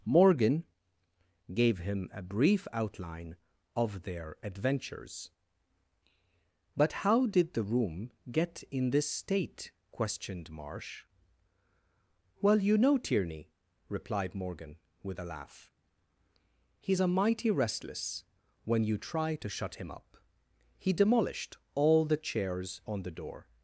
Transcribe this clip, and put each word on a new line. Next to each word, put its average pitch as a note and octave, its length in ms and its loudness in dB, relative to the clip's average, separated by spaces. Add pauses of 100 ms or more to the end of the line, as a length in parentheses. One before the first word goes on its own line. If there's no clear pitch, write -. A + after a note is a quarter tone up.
Morgan D3+ 600 6 (880)
gave A#2 260 4
him F#2+ 320 -2
a G2+ 120 -10
brief B2 500 2
outline E2+ 640 -6 (400)
of G#2+ 260 0
their E2+ 400 -8
adventures. G2+ 880 -4 (1500)
"But - 280 2
how A#3 240 4
did F3+ 260 2
the A2+ 100 0
room G2+ 480 0 (200)
get E3 400 -2
in B2+ 180 0
this C#3+ 180 2
state?" - 640 -4 (200)
questioned F#2+ 580 -6
Marsh. D2+ 560 -10 (1400)
"Well, G#3 200 6
you G3+ 160 4
know C4+ 200 4
Tierney," F2 540 -2 (380)
replied G2 440 -4
Morgan, E2+ 440 -8 (260)
with F#2+ 160 -6
a F2+ 60 -8
laugh. D2+ 460 -14 (1080)
"He's F#3+ 220 0
a F#3 80 4
mighty G#3+ 420 2
restless - 720 -2 (400)
when A2+ 200 2
you G#2+ 120 0
try D#3+ 400 -4
to - 140 -8
shut - 240 -6
him F2 160 -10
up. - 260 -16 (640)
He F#3+ 160 0
demolished G3+ 640 0 (160)
all D#3+ 320 6
the D3+ 100 2
chairs F#2 680 -4
on G#2 160 -4
the F2 100 -6
door. D#2 380 -10 (140)